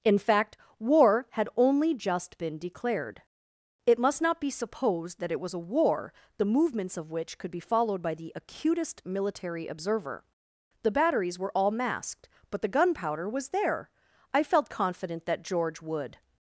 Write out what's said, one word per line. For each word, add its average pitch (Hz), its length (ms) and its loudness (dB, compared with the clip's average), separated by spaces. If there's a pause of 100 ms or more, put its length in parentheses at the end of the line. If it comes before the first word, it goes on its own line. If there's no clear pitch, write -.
In 202 140 6
fact, 208 400 2 (220)
war 247 520 6
had 214 240 -2
only 285 380 4
just 190 440 -4
been 160 200 -6
declared. 170 640 -6 (640)
It 233 140 6
must 262 220 2
not 330 200 0
be 285 80 -2
supposed 185 720 -4
that 170 120 -4
it 147 80 -2
was 180 140 -6
a 175 60 -6
war 190 540 0 (240)
the 202 80 2
movements 226 500 2
of 156 160 -10
which 165 260 -6
could 175 140 -8
be 175 100 -8
followed 220 420 0
by 165 120 -2
the 160 220 -10
acutest - 680 -4
military 185 600 -4
observer; 160 580 -4 (600)
the 220 80 2
batteries 202 480 0
were 190 140 -4
all 196 180 2
masked, - 580 -6 (220)
but 202 100 -4
the 196 140 -4
gunpowder 185 520 0
was 254 200 -6
there. 320 420 -2 (460)
I 302 80 4
felt 294 260 2
confident 180 560 -4
that 165 160 -2
George 165 400 -2
would 156 380 -6 (220)